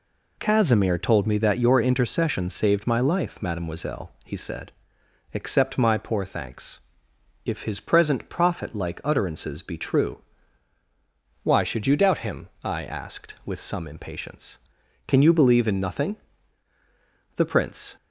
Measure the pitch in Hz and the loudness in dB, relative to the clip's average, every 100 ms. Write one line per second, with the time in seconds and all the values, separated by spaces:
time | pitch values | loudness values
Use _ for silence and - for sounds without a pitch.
0 | _ _ _ _ - 214 170 110 95 90 | _ _ _ _ 2 2 6 4 4 2
1 | - 110 101 104 107 101 120 131 117 127 | 4 2 4 2 2 2 4 4 2 0
2 | 120 - 165 - 90 - 104 101 - 117 | 0 0 -2 -2 -4 0 2 2 0 0
3 | 131 185 131 - 92 85 82 80 - 57 | 0 0 -4 -4 -4 -4 -4 -4 -6 -8
4 | - _ - 98 - 60 - _ _ _ | -12 _ -10 -8 -8 -10 -12 _ _ _
5 | _ _ _ 104 - - 131 - 117 107 | _ _ _ -8 0 2 2 2 2 2
6 | - 107 95 85 65 65 - - _ _ | -2 -4 -4 -8 -10 -12 -14 -16 _ _
7 | _ _ _ _ - 107 - 101 - 165 | _ _ _ _ -6 -4 -6 -8 2 4
8 | 151 135 - - 180 170 - 101 90 85 | 4 0 -4 0 0 0 -8 -4 -4 -4
9 | 143 147 92 78 76 76 - 82 - 156 | -2 0 0 -4 -6 -8 -8 -8 0 0
10 | 92 - _ _ _ _ _ _ _ _ | 0 -4 _ _ _ _ _ _ _ _
11 | _ _ _ _ 160 120 92 113 110 147 | _ _ _ _ 2 2 2 0 0 4
12 | 196 160 113 71 - _ 107 82 69 73 | 2 2 -4 -8 -12 _ -6 -4 -4 -8
13 | - - - - - 92 - 95 80 82 | -8 -14 -14 -14 -8 -6 -4 -6 -6 -10
14 | - 78 - - - - _ _ _ _ | -10 -10 -12 -14 -18 -20 _ _ _ _
15 | - 139 151 165 127 120 110 98 95 - | 2 4 6 6 6 6 2 0 -2 -2
16 | 160 214 _ _ _ _ _ _ _ _ | -4 -6 _ _ _ _ _ _ _ _
17 | _ _ _ - 160 123 64 - - - | _ _ _ -2 2 2 0 -8 -12 -14
18 | _ | _